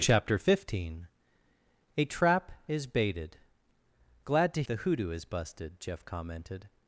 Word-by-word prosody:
CHAPTER - - +5
fifteen 90 - +1 0.9
A 150 - +3
TRAP 175 +5 +3 0.2
IS 155 -3 -2
BAITED 100 -10 -1 0.9
"Glad 160 +5 +4
to 155 - +1
the 115 - -2
hoodoo 155 - 0
is 85 0 -7
busted," 85 0 -8
Jeff 90 -3 -8
commented. 85 +3 -10
100 Hz, 120 wpm, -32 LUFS, -, 0.9 s, CHAPTER